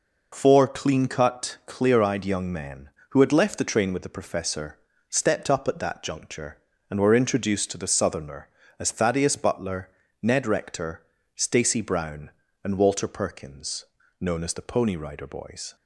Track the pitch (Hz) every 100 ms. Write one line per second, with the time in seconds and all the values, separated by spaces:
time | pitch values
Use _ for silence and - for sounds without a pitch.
0 | _ _ _ - 139 139 135 - 139 135
1 | 131 - 123 - - - - - 127 120
2 | 101 101 95 95 92 85 71 67 69 _
3 | _ 131 131 151 208 - 117 113 95 90
4 | - - - 85 - 78 76 - _ _
5 | _ - - 156 - 139 - - 87 -
6 | - 80 - - 76 - _ _ _ 101
7 | 101 117 127 131 104 101 - 90 95 -
8 | 98 82 73 71 - _ _ _ - -
9 | 110 127 139 - 104 - 95 92 98 _
10 | _ _ 107 131 117 101 - - 82 87
11 | _ _ _ - - 123 120 120 101 90
12 | 78 76 73 _ _ _ 101 95 98 98
13 | - - 92 - 67 69 - - - _
14 | _ _ 92 82 85 - - 123 117 87
15 | 73 71 69 - 76 - - _